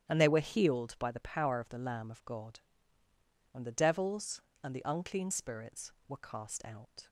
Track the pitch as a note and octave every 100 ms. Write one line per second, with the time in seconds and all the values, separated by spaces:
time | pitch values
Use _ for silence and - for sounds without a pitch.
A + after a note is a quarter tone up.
0 | - D#3 D3+ D#3 D3+ A3+ F3+ B2 A#2 -
1 | A#2+ A#2 - E3 D3 A#2+ A#2 B2 B2+ A#2
2 | A2 A2+ - A#2 A2 - _ _ _ _
3 | _ _ _ _ _ - A#2+ A#2 D#3 E3
4 | F#3+ G3+ - - _ _ C#3+ C3 - E3
5 | F3+ G3 F#3 - - A2+ A#2 - - _
6 | - C#3 - A2+ G#2+ - A2 A2 - -
7 | -